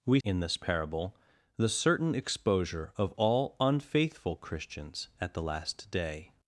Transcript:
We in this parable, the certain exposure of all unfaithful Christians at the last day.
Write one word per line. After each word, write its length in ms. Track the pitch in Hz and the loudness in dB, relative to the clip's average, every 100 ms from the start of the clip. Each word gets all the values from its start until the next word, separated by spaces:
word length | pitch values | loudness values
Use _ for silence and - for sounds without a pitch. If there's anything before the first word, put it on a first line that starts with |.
We 140 | - 135 | 4 2
in 160 | 113 92 | 4 -2
this 180 | 82 - | -2 -4
parable, 580 | - 85 78 80 92 _ _ _ _ - | -2 -2 -2 -4 -4 _ _ _ _ 0
the 140 | 113 | 0
certain 440 | - 160 170 165 | 2 2 4 2
exposure 760 | 127 - - - 95 87 82 78 - | 0 -4 -2 2 2 2 -4 -8 -2
of 160 | 98 - | -2 2
all 400 | 107 123 139 - | 4 4 0 0
unfaithful 760 | 135 143 - 151 156 - 90 82 | 2 2 2 0 0 -2 -6 -4
Christians 720 | - 80 - - 73 78 - _ | -6 -8 -8 -12 -12 -12 -14 _
at 120 | 87 | -6
the 100 | - | -4
last 480 | 80 78 - - - | -4 -4 -6 -10 -6
day. 440 | 92 82 76 87 _ | -4 -4 -6 -14 _